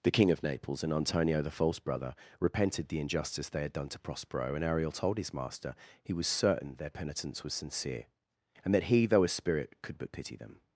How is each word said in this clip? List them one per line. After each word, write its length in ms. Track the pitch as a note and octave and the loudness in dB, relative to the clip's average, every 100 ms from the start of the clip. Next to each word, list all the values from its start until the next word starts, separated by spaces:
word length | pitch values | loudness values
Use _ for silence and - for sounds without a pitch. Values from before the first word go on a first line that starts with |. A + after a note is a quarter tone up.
The 80 | - | 4
king 200 | - G2 | 6 6
of 100 | D#2+ | 4
Naples, 420 | D2+ C2 - C#2 | 0 -4 -6 -4
and 80 | D#2+ | 0
Antonio 500 | D#2 D#2 E2+ D#2+ D#2 | 0 2 2 2 2
the 100 | D2+ | -2
false 260 | - E2 E2 | 0 0 0
brother, 380 | - B1+ C2 - - - | -4 -4 -6 -10 -20 -2
repented 480 | F2 G#2+ G2 - D#2 | 0 2 0 0 -4
the 120 | D#2+ | -4
injustice 500 | D2 E2 D2 - C#2+ | -2 -4 -4 -8 -6
they 120 | D#2+ | -4
had 120 | D2 | -4
done 160 | D2+ C#2+ | -6 -8
to 100 | - | -8
Prospero: 560 | - C#2+ - C#2 B1+ | -8 -10 -6 -4 -4
and 80 | D2 | -2
Ariel 280 | E2 D#2+ D#2+ | 0 0 0
told 260 | - F2+ G#2+ | -2 -2 -2
his 160 | E2 | -6
master 420 | D2+ B1+ - C#2 B1+ - - | -6 -8 -8 -10 -10 -20 -14
he 100 | - | -6
was 140 | E2+ E2 | -2 -2
certain 480 | - G#2 D#2+ C#2 | 2 2 2 -4
their 140 | C2+ D2 | -8 -10
penitence 540 | - D#2 D2 C#2+ C2 | -6 -8 -6 -8 -8
was 100 | D2 | -8
sincere, 540 | - D2+ - C#2 A#1+ - _ _ _ _ - | -8 -8 -6 -6 -6 -10 _ _ _ _ -6
and 80 | F2+ | 2
that 120 | G2 | 2
he, 200 | E2 A#2+ | 6 6
though 180 | A2+ G#2+ | 8 8
a 40 | F2 | 6
spirit, 480 | - - D#2 C2 - | 2 0 0 -2 -10
could 160 | - D#2 | -14 -10
but 120 | - | -10
pity 240 | - - | -10 -10
them. 260 | G#1+ G#1+ - _ | -12 -14 -18 _